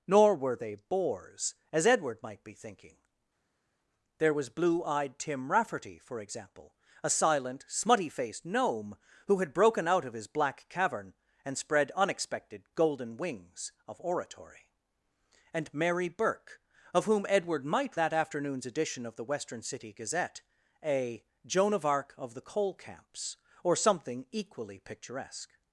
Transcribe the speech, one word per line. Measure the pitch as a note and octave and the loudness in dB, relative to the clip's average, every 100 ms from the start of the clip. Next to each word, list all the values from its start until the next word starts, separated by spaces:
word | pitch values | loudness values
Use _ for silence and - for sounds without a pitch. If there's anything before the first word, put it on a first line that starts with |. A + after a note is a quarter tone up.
| - | 6
Nor | G3+ G#3+ | 8 8
were | F3 C3 A#2 | 6 0 -2
they | A2+ | -6
bores, | G#2 _ F#3+ E3+ F#2+ F#2 - - - _ | -10 _ 0 0 -2 -8 -8 -8 -8 _
as | D#3+ F#3 | 2 4
Edward | B3 C#3 A2 | 4 2 -8
might | A#2 G2+ | -12 -14
be | - | -18
thinking! | G2+ A2+ F#2+ E2 _ _ _ _ _ _ _ _ _ _ _ _ _ | -16 -16 -16 -20 _ _ _ _ _ _ _ _ _ _ _ _ _
There | D#3+ | 2
was | D3 B2+ | 2 -2
blue | - F3 E3+ | 0 2 2
eyed | D#3+ D3 C#3+ B2 | 0 -2 -2 -6
Tim | - C#3 C3 | -6 -6 0
Rafferty, | G3+ A3 D3 G#2 E2 | 0 0 -6 -10 -18
for | - A#2+ | -12 -10
example, | G2+ A#2 F#2+ - - _ _ - | -10 -12 -14 -20 -20 _ _ -6
a | D3+ | -2
silent, | - E3+ D3 B2+ C3 - | 2 4 2 0 -10 -8
smutty | - G#3 A#3 D#3 | -4 4 4 2
faced | - A#2+ - D#3+ | -4 -6 -6 -4
gnome | A3+ A#3+ A2+ G#2 G2+ _ - - | 0 0 -2 -8 -14 _ -16 0
who | G3 | 2
had | F3 | 2
broken | D#3+ A3 A3 E3+ | 6 6 6 2
out | F#3 C3 | 2 0
of | |
his | A2+ G2+ | -10 -6
black | D3+ C#3+ - _ | 0 0 0 _
cavern | F3 F#3 A#2 F#2+ _ _ _ | -2 0 -2 -10 _ _ _
and | C#3 C3+ | -8 -8
spread | - D3+ C#3+ F3+ | 2 2 2 2
unexpected | F#3+ C#3+ - A2 _ G#2 _ - | 0 0 -6 -6 _ -18 _ 2
golden | D#3+ C3+ A#2 A2+ | 2 2 -8 -6
wings | F3 A2 F2 - - _ - | -6 -6 -14 -14 -14 _ -16
of | A2 | -8
oratory; | F3 F3 F#2+ - E2 - _ _ _ _ _ _ _ _ _ | -2 -2 -4 -14 -20 -20 _ _ _ _ _ _ _ _ _
and | E3 D3+ | -6 -4
Mary | C#3+ E3+ F3 F3+ | -2 0 0 -2
Burke, | - A3 - - - _ _ - | 0 0 0 -12 -20 _ _ 0
of | F3+ F#3+ | 0 4
whom | G#3+ G3 | 0 4
Edward | G3 E3+ D#3 C3+ | 2 2 -4 0
might | A3 C#4 | 0 0
that | - D#3+ | 0 2
afternoon's | D#3+ D3+ D3 C#3+ C3+ | 2 0 -4 -4 -6
edition | B2 B2 D#3 - | -4 -2 -2 -4
of | A#2 | -10
the | - | -10
Western | A#2 C#3+ - A#2+ | -4 -4 -6 -10
City | - C3 A2+ | -10 -10 -12
Gazette | G2+ A2 D#3+ D#3 - _ _ _ _ | -12 -6 -4 -4 -8 _ _ _ _
a | D#3 C#3 B2 A2+ _ _ | -2 0 0 -6 _ _
"Joan | B2+ F3+ G3+ | -2 2 4
of | G#3 | 2
Arc | D3 C#3+ - - | 2 0 -2 -12
of | C3 | -12
the | A#2+ | -12
coal | - G#3+ C#3+ | -6 -2 -2
camps," | - - E2+ _ - - - _ - | -4 -16 -16 _ -12 -12 -12 _ -4
or | F3 | 0
something | D#3+ A3 F3+ C3+ B2 C3 | 4 4 2 -4 -10 -8
equally | A3 F#3 - G#2 G2 | -8 -8 -10 -12 -12
picturesque. | - G#2 - B2+ G2 - - _ _ | -14 -14 -10 -12 -10 -14 -16 _ _